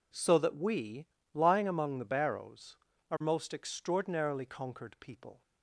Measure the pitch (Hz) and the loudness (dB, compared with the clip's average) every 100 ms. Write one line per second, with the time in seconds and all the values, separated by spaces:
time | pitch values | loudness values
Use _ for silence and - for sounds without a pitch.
0 | _ - - 165 156 143 196 202 107 117 | _ -4 6 6 6 0 -2 -2 -4 -10
1 | 160 _ _ 151 165 196 202 170 147 131 | -14 _ _ 4 6 6 4 0 -2 -4
2 | 107 135 147 101 101 113 - - _ _ | -2 0 0 -2 -8 -16 -20 -20 _ _
3 | _ 160 156 160 - 147 - - - 180 | _ -2 0 0 -2 -10 -8 -8 -2 -2
4 | 196 165 151 139 127 - 131 123 117 - | 0 -2 0 -2 -6 -8 -8 -8 -14 -14
5 | - 117 110 107 _ _ | -18 -16 -18 -20 _ _